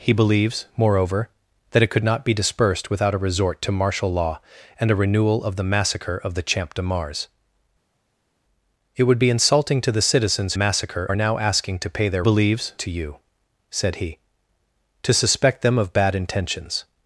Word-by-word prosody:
He 120 - +4
believes, 110 +1 +2
moreover, 100 -1 +1 0.4
that 115 - +6
it 115 - +2
could 110 - 0
not 110 +1 0
be 115 - +3
dispersed 100 -2 0
without 100 0 0
a 100 - -1
resort 95 -1 -2
to - - -2
martial 100 0 -1
law 85 -3 -3 0.4
and 115 - +1
a 110 - +4
renewal 105 +3 +1
of 105 -4 -5
the 100 -2 -3
massacre 100 -2 -1
of - - -5
the - - -4
Champ - - -2
de - - -5
Mars. 90 -5 -4 1.7
"It - - +1
would 125 -1 +4
be 125 0 +4
insulting 140 +3 +3
to 125 - 0
the 110 - 0
citizens 95 -2 +2
massacre 95 -3 -1
are 100 - -2
now 110 +2 0
asking 100 -3 0
to 95 - -7
pay 105 -3 +1
their 95 -2 -3
believes 105 +3 +2
to 95 - -6
you," 80 -5 -8 0.5
said - - -2
he, 80 -4 -8 0.8
"to - - +2
suspect - - +4
them 120 0 +2
of 100 -5 -1
bad 95 +1 +2
intentions... 95 -1 -4
100 Hz, 180 wpm, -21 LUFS, 95-110 Hz, 1.7 s, that